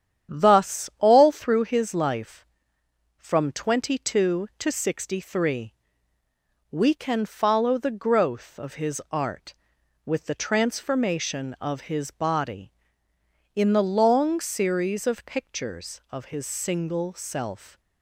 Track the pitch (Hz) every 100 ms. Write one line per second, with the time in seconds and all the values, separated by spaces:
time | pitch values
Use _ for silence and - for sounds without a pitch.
0 | _ _ - 147 208 196 190 - - _
1 | 214 247 302 - - 226 226 240 220 175
2 | 147 120 110 - _ _ _ _ _ _
3 | _ _ - 165 147 - - 240 - 262
4 | - 214 185 175 202 _ 311 - - -
5 | - 190 - 190 165 127 110 _ _ _
6 | _ _ _ _ _ _ _ 151 247 311
7 | - 226 214 - 214 220 240 254 269 214
8 | 226 226 165 120 - - 139 - 151 139
9 | - 156 131 90 - - _ _ _ _
10 | - 156 - 196 - 214 233 - - 269
11 | 220 165 - 139 135 - 147 139 - 156
12 | 139 _ 160 160 131 98 98 _ _ _
13 | _ _ _ _ _ - 208 208 196 196
14 | 220 254 302 330 - - 190 180 180 202
15 | 247 226 - 269 _ - 120 87 - -
16 | _ 135 - 151 131 - - 175 165 170
17 | 175 185 - 143 113 95 - _ _ _